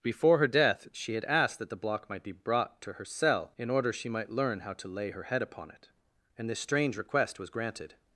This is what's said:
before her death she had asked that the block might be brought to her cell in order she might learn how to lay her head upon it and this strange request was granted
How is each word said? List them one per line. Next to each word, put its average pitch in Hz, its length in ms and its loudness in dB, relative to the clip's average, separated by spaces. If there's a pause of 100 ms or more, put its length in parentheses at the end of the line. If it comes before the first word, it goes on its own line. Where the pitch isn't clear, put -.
before 151 360 6
her 147 80 6
death 131 440 4
she - 220 -6
had 110 120 -2
asked 151 340 0
that 101 100 -8
the 113 60 -6
block 107 340 -4
might 98 140 -8
be 101 80 -8
brought 113 500 -2
to 101 120 -10
her 101 120 -12
cell 127 520 2
in 117 120 -6
order 123 240 2
she - 160 -6
might 113 220 -4
learn 117 300 -2
how 98 120 -8
to - 140 -12
lay 98 240 -6
her 95 120 -12
head 127 180 -2
upon 80 280 -8
it - 200 -20 (480)
and 113 120 -6
this 113 100 -4
strange 143 380 0
request - 420 0
was 90 100 -8
granted 110 460 -6 (200)